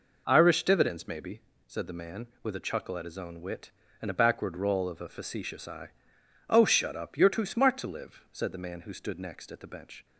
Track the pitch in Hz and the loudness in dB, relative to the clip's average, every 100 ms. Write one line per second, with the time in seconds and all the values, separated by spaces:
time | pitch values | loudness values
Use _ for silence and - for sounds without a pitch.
0 | _ _ - 135 170 160 - 190 127 85 | _ _ 4 8 8 6 2 4 4 0
1 | - 80 78 110 _ _ _ - 90 85 | -8 -8 -8 -12 _ _ _ -6 -6 -8
2 | 85 92 117 _ 113 92 - 113 - 90 | -8 -10 -12 _ -8 -6 -4 -4 -4 -8
3 | 82 87 87 85 90 107 - _ _ _ | -6 -8 -10 -8 -8 -8 -10 _ _ _
4 | 107 95 117 - 101 82 101 95 92 82 | -6 2 2 2 -4 0 0 2 0 -6
5 | 87 - 98 113 95 87 - 80 82 _ | -10 -10 -8 -6 -8 -10 -12 -12 -14 _
6 | _ _ _ _ - 226 226 - 80 78 | _ _ _ _ 4 6 6 4 0 -6
7 | 85 - 190 - 101 - 262 254 101 78 | -8 4 4 4 -4 2 2 2 -8 -8
8 | 69 - _ - 98 90 90 87 104 92 | -12 -16 _ -6 -4 -4 -6 -8 -10 -8
9 | 107 92 92 80 - 85 87 85 76 - | -6 -6 -8 -10 -14 -14 -12 -14 -14 -20
10 | _ | _